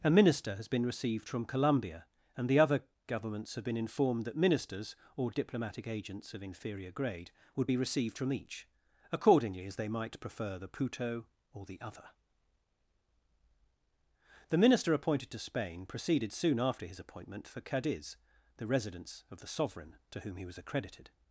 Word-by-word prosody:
A 155 - +5
minister 155 - +7
has 110 +2 -9
been 120 0 +1
received 120 -2 -2
from 120 -2 -3
Colombia, 130 - +2 0.3
and 125 +1 -2
the 140 +3 +7
other 145 -4 +6 0.2
Governments 110 -3 -5
have - - -6
been 115 -2 -2
informed 115 +1 0
that 120 - -7
ministers, 140 - +2 0.2
or 125 -3 -1
diplomatic 115 -7 -5
agents 105 -2 -7
of 100 - -10
inferior 95 0 -9
grade, 90 -8 -5 0.2
would 130 -1 0
be 130 -1 +2
received 130 -2 0
from 135 0 -1
each, 125 - -7 0.5
accordingly 95 -5 +6
as 95 -1 -9
they 110 - -3
might 115 +1 -5
prefer 100 -4 -7
the 95 - -10
puto 120 +1 -4 0.3
or 100 -1 -12
the 95 -2 -14
other. - - -11 2.5
The 160 - +2
minister 225 -5 +7
appointed 145 -4 +1
to 115 - -8
Spain 95 -4 -5
proceeded 120 - 0
soon 155 -8 +3
after 130 -6 0
his 95 +1 -12
appointment 95 - -13
for - - -11
Cadiz, 75 - -3 0.4
the 115 - -7
residence 105 -9 -2
of - - -14
the - - -16
Sovereign - - -4 0.2
to - - -9
whom 100 -3 -9
he 95 0 -10
was 90 0 -12
accredited. - - -6
115 Hz, 165 wpm, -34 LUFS, 100-135 Hz, 2.5 s, minister